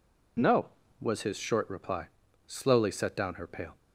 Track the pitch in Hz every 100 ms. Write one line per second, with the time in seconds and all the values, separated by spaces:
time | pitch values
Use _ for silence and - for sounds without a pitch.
0 | _ _ _ - 156 233 - _ _ _
1 | 120 104 110 95 - 110 - 92 - 90
2 | 76 _ _ _ _ - 135 123 104 -
3 | 101 - 95 85 85 - 85 - _